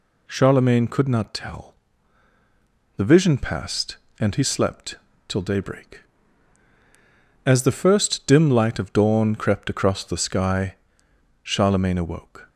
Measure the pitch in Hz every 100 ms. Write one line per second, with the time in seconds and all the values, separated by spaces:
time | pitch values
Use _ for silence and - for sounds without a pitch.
0 | _ _ _ - 135 135 127 120 117 -
1 | 135 120 104 - - 85 - _ _ _
2 | _ _ _ _ _ _ _ _ _ -
3 | 101 175 185 139 - 76 - - - -
4 | _ _ 107 101 135 - 110 - - -
5 | _ _ - 107 90 101 - - - -
6 | _ _ _ _ _ _ _ _ _ _
7 | _ _ _ _ - 127 131 - 185 202
8 | - - - 139 160 120 110 113 98 -
9 | 107 110 110 104 - 98 - - 98 95
10 | - 87 - 101 95 95 95 - _ _
11 | _ _ _ _ - - 98 95 92 90
12 | 85 82 _ - -